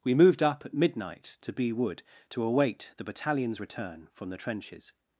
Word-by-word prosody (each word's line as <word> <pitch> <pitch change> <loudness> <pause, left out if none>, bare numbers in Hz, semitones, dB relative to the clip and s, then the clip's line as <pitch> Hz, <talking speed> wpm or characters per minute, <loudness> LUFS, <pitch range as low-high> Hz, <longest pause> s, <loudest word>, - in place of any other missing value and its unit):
We 125 0 +2
moved 175 +2 +9
up 150 -1 +2
at - - -12
midnight 145 - -1
to - - -8
B 120 -2 -1
Wood 120 +1 -2 0.3
to 120 - -5
await 120 +1 +1
the - - -10
Battalion's 130 -8 -3
return 85 -5 -10
from 95 - -11
the 95 0 -9
trenches. 110 -3 -9
120 Hz, 185 wpm, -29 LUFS, 105-145 Hz, 0.3 s, moved